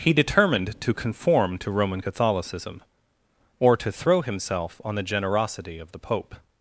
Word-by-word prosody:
He 165 - +5
determined 150 - +3
to 120 - 0
conform 110 - +1
to - - -7
Roman 100 -2 -1
Catholicism 100 0 -3 0.7
or 125 -2 +6
to 110 - -4
throw 175 - +2
himself 95 - -5
on 110 - -5
the 105 - -3
generosity 100 -3 -2
of 80 +1 -16
the - - -15
Pope. - - -5
105 Hz, 155 wpm, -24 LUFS, 95-120 Hz, 0.7 s, or